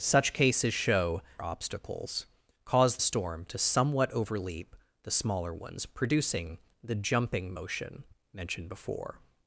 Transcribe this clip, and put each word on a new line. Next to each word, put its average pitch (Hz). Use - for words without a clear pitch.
Such -
cases 127
show 87
obstacles -
cause 127
storm 87
to -
somewhat 135
overleap 95
the 107
smaller 90
ones, 85
producing 117
the 113
"jumping" 104
motion -
mentioned 90
before. -